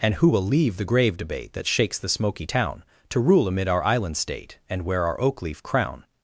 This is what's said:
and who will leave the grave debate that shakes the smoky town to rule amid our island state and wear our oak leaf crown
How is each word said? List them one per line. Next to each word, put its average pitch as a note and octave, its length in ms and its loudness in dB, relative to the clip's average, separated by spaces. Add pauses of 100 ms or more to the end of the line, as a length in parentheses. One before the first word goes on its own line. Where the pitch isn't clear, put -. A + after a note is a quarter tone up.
and G#2+ 140 2
who E3 140 4
will A2 120 4
leave A2+ 360 0
the G#2 80 -4
grave A2+ 340 2
debate C#2+ 360 -8
that - 140 -6
shakes - 320 0
the F#2+ 100 -6
smoky G2+ 380 -2
town G#2 400 -4 (240)
to C3 120 0
rule C#3 280 6
amid F#2+ 180 0
our F2+ 160 2
island G2 340 0
state - 420 -8 (100)
and F#2 160 -4
wear F2+ 220 0
our - 140 -2
oak C3+ 200 0
leaf D#2+ 220 -6
crown C#2+ 420 -2 (180)